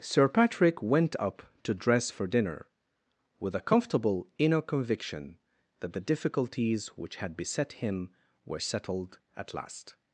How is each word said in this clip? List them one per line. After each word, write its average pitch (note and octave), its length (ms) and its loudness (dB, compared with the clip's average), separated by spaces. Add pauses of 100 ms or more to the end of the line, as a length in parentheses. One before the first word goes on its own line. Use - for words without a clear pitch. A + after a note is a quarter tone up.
Sir C#3 240 6
Patrick F3+ 540 4
went D3+ 380 2
up - 240 -4 (180)
to A2 140 0
dress A#2+ 340 2
for - 160 -4
dinner, F#2+ 400 0 (760)
with F#2+ 140 -4
a F#2+ 80 -2
comfortable A2+ 640 2 (120)
inner D#3 200 4
conviction A2+ 800 -4 (420)
that F2+ 140 -6
the G2 80 -4
difficulties A#2+ 880 -2 (100)
which E2+ 200 -10
had E2+ 200 -8
beset - 360 -6
him F#2+ 360 -4 (340)
were D#2+ 160 -8
settled F#2 600 -6 (160)
at - 160 -12
last. - 440 -12 (180)